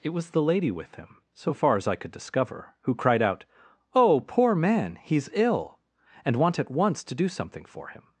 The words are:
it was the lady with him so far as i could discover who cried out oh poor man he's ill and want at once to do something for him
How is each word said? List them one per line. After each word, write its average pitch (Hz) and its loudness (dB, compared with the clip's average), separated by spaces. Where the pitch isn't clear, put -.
it 151 -6
was 170 -6
the 160 0
lady 165 0
with 85 -10
him - -20
so - -6
far 135 2
as 98 -2
i 98 0
could - -14
discover - -6
who 127 -2
cried 120 2
out 98 0
oh 202 6
poor 240 2
man 160 0
he's 147 -2
ill 208 -2
and 117 2
want 160 2
at - -6
once 165 -2
to - -10
do 170 0
something - -8
for - -16
him - -20